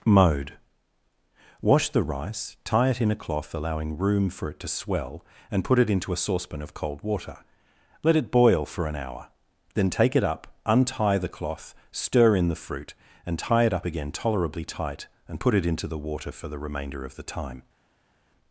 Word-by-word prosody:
Mode. 85 -10 +5 1.1
Wash - - +5
the - - +2
rice, 90 +11 -5
tie 120 +4 +3
it 125 -1 -1
in 110 -2 +3
a - - 0
cloth, 75 -6 -5
allowing 80 -1 -4
room 100 -1 +2
for 90 -4 -6
it - - -14
to - - -8
swell, - - -3 0.3
and 95 - +1
put 130 - +3
it 125 -3 +5
into 95 -1 0
a 90 - -1
saucepan 90 -4 -2
of 75 - -12
cold 75 -1 -6
water; 105 -1 -4 0.6
let 165 +1 +5
it 145 -9 +1
boil 120 -11 +6
for 85 0 -4
an 75 - -5
hour, 65 -3 -8 0.5
then 95 -2 +2
take - - +3
it - - +5
up, - - -2 0.2
untie 110 -4 +3
the 90 -1 -4
cloth, - - -8 0.2
stir 115 -4 +5
in 90 -2 +3
the 85 - 0
fruit, 80 - -9 0.3
and 85 -1 -2
tie 115 +6 +3
it 115 - +3
up 90 -1 -2
again 80 -4 -5
tolerably 85 -8 -1
tight, - - -6 0.2
and - - -9
put - - +3
it 100 -4 +3
into 85 -2 -1
the 80 - -5
water 75 0 -6
for - - -10
the 75 -1 -8
remainder 70 -2 -6
of 65 - -12
the - - -10
time. 65 -2 -8
90 Hz, 195 wpm, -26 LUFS, 75-105 Hz, 1.1 s, boil